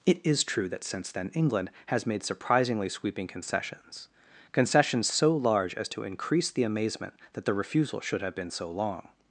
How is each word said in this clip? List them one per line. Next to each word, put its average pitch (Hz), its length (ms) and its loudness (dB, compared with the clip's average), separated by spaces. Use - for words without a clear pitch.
It 180 180 4
is 151 200 2
true 98 260 -2
that 92 140 -8
since - 280 -8
then 95 220 -4
England 117 360 2
has 120 200 0
made 110 160 -2
surprisingly 120 680 2
sweeping 95 380 -4
concessions; - 800 -6
concessions 131 600 4
so 156 240 4
large 110 400 2
as 104 140 -4
to - 140 -8
increase 127 460 -2
the - 140 0
amazement 107 500 -2
that 107 120 -10
the 110 80 2
refusal 107 480 0
should - 200 -4
have 95 140 -6
been 87 160 -6
so 85 200 -8
long. 95 380 -4